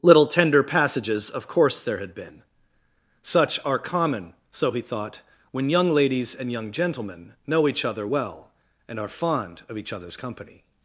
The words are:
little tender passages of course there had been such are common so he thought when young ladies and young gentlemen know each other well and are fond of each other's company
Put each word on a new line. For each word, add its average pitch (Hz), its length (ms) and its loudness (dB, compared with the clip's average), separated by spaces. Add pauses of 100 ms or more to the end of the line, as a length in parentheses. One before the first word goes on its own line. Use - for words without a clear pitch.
little 156 220 10
tender 147 380 4
passages 131 640 0
of - 180 -8
course 151 360 2
there 107 160 -4
had 95 160 -12
been 82 260 -16 (800)
such - 420 2
are 139 140 0
common 127 560 -4 (160)
so 131 220 -2
he 120 80 -4
thought 104 400 -8 (320)
when 135 160 -2
young 175 220 4
ladies 135 440 2
and 127 160 -6
young 113 220 -6
gentlemen 107 640 -6 (120)
know 151 220 2
each - 160 -2
other 110 220 -4
well 110 420 -4 (400)
and 110 140 -10
are 104 80 -6
fond 120 600 -4
of 113 80 -8
each 104 160 -8
other's 87 240 -10
company - 520 -14 (180)